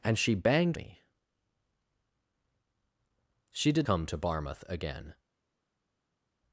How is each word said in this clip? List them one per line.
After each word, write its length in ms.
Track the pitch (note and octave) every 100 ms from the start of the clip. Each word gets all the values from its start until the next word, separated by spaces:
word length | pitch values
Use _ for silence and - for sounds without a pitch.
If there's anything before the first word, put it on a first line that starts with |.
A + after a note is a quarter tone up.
And 140 | A#2 A2
she 160 | -
banged 420 | G#2 A2+ D3 B2 -
me. 240 | - - _ _ _ _ _ _ _ _ _ _ _ _ _ _ _ _ _ _ _ _ _ _ _ _ _
She 220 | - D3
did 160 | D3+
come 220 | C#3+ F2+ D#2+
to 100 | D#2+
Barmouth 460 | F2 D#2+ C#2+ C#2 -
again. 460 | F2 E2 C#2 D2 - _ _ _ _ _ _ _ _ _ _ _ _ _